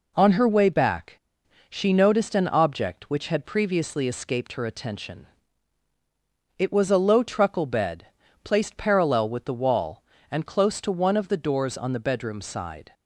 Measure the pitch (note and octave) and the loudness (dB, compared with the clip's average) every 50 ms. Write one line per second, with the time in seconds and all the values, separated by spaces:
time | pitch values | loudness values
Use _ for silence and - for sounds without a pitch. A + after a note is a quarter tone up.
0 | _ _ _ - F#3+ G#3 F#3 F#3+ B3 A#3 G#3 G#3 G3+ G3 - D#3 C3+ A2 F2+ E2+ | _ _ _ 4 6 6 6 4 4 4 4 4 4 4 4 2 2 2 0 -4
1 | - - - _ _ _ _ _ _ _ _ _ _ _ - - - G3+ F#3 F#3+ | -10 -16 -20 _ _ _ _ _ _ _ _ _ _ _ -10 -2 0 2 4 6
2 | F#3+ G3+ A3 A3+ G#3+ - - G3+ F#3 - - D3+ D#3+ D3+ C3+ - A2 F2+ F2+ _ | 6 6 4 2 -2 0 -2 -2 -2 2 2 2 2 2 0 -4 -4 -4 -4 _
3 | - _ C#3+ C#3+ - - E3 D3 - - - G#3+ G#3+ F#3 F#3 E3+ D3+ - - D3+ | -8 _ -6 -6 -4 -4 -4 -4 -4 -4 -2 -2 -2 0 -2 -2 -2 -4 -4 -4
4 | C3+ B2 A#2 - - - B2+ B2 A#2+ - - - A#2+ A2+ - - - A#2+ G#2 G2+ | -4 -4 -4 -6 -6 -4 -4 -4 -4 -8 -8 -8 -8 -8 -8 -8 -8 -8 -8 -8
5 | - - F2+ G2 - _ _ _ _ _ _ _ _ _ _ _ _ _ _ _ | -10 -14 -16 -18 -20 _ _ _ _ _ _ _ _ _ _ _ _ _ _ _
6 | _ _ _ _ _ _ _ _ _ _ _ - F#3 F#3 - G3+ G3+ F3+ G3+ F#3 | _ _ _ _ _ _ _ _ _ _ _ -4 -4 0 0 0 2 4 2 2
7 | F#3 G3+ G#3+ B3 A#3+ - - - G3+ G3 - F#3 D#3 C3 A#2 A2+ G2+ F2 E2+ E2+ | 4 4 4 4 2 0 2 0 0 2 2 -4 -4 -2 -2 -2 -2 -2 -6 -10
8 | - _ _ _ _ _ _ _ _ - G#3 G3+ G#3+ - _ - - G#3+ G3+ G3 | -16 _ _ _ _ _ _ _ _ 0 0 0 0 -2 _ -6 -2 0 2 2
9 | F3 D3 C3 A2+ A2 A2 A#2+ B2 _ - B2+ A#2 B2+ C3 B2 G#2 E2+ D#2 - _ | 2 2 2 2 0 0 -4 -6 _ -6 -6 -2 0 0 0 0 -2 -4 -10 _
10 | _ _ _ _ _ _ C#3 D#3 D#3+ - - G#3 G3 G#3+ - - - G#3+ F#3+ F3 | _ _ _ _ _ _ -8 -6 -6 -4 0 0 0 0 0 -4 -6 -6 -2 0
11 | F3+ F#3 G3+ G#3+ G3 - G#3 E3 - D3+ C#3 C3+ C3+ C3 A#2+ - A#2+ B2+ B2+ A#2+ | 0 2 2 0 0 -2 -4 -2 -2 -2 0 0 -2 -4 -6 -6 -6 -4 -4 -4
12 | A2 C3+ C3 A2 - A2+ G#2 G#2 G2 - - A2+ F2+ E2+ D#2 D2+ - - _ _ | -2 -4 -4 -4 -6 -8 -8 -10 -12 -10 -10 -8 -8 -8 -12 -14 -18 -20 _ _
13 | _ | _